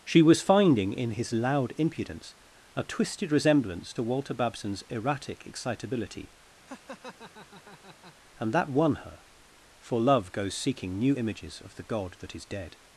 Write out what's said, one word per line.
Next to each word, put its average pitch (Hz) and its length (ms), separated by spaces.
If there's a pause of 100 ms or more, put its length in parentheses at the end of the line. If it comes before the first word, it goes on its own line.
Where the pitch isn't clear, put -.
She - 180
was 156 200
finding 151 520
in 120 180
his 113 240
loud 123 440
impudence 117 580 (420)
a - 60
twisted - 480
resemblance 135 640
to 131 100
Walter 131 320
Babson's 110 560
erratic 123 560
excitability, - 880 (2000)
and 113 140
that 156 160
won 143 280
her, - 240 (580)
for 117 220
love 117 320
goes 98 220
seeking 98 440
new 135 160
images 110 460
of 98 140
the - 80
god 95 380
that - 160
is 80 100
dead. 95 320 (180)